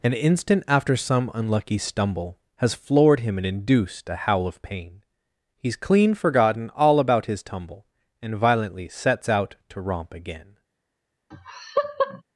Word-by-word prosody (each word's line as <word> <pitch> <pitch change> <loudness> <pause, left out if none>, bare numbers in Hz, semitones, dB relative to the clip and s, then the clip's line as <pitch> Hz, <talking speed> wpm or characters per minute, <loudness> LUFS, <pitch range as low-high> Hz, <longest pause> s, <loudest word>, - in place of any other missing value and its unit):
An 120 +1 +2
instant 175 +6 +2
after 140 -1 +2
some 125 -1 0
unlucky 110 -2 -2
stumble 90 -3 -4 0.2
Has 120 -4 0
floored 145 -1 +4
him 110 -4 -4
and 95 - -4
induced 100 +2 -1
a - - -5
howl 95 -3 0
of 90 +1 -11
pain, 90 +1 -13 0.5
He's 120 -3 -5
clean 210 +3 +3
forgotten 115 - +1
all 150 0 +5
about 125 -5 +2
his 105 -5 -5
tumble 90 -3 -13 0.4
And 110 -1 -7
violently 105 -6 0
sets - - -2
out - - 0
to 100 - -12
romp 90 -2 -7
again. 85 +3 -15
110 Hz, 140 wpm, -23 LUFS, 95-130 Hz, 0.5 s, all